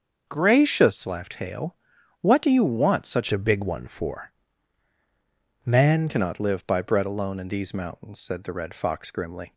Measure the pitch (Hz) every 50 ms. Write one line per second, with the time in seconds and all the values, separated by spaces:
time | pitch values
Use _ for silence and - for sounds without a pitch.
0 | _ _ _ _ _ _ - 147 170 202 233 277 294 285 - - 160 110 - -
1 | - 98 90 85 87 - - - 95 90 95 - - 175 _ _ _ _ _ _
2 | _ _ _ _ - 180 247 294 - 285 262 262 220 139 117 110 131 185 180 -
3 | - - - 127 110 - 107 98 101 113 107 101 101 92 85 62 62 64 - -
4 | 87 73 67 - - - _ _ _ _ _ _ _ _ _ _ _ _ _ _
5 | _ _ _ _ _ _ _ _ _ _ _ _ _ 123 117 123 139 151 160 160
6 | 160 156 - 120 95 87 82 - 104 101 98 90 _ - 95 90 90 - 113 101
7 | 98 98 101 104 101 98 95 95 92 92 104 101 98 - - 95 90 85 - _
8 | - 110 101 - - - 92 90 95 - 87 92 82 82 - - - 87 78 -
9 | - - - 104 87 82 90 90 90 - _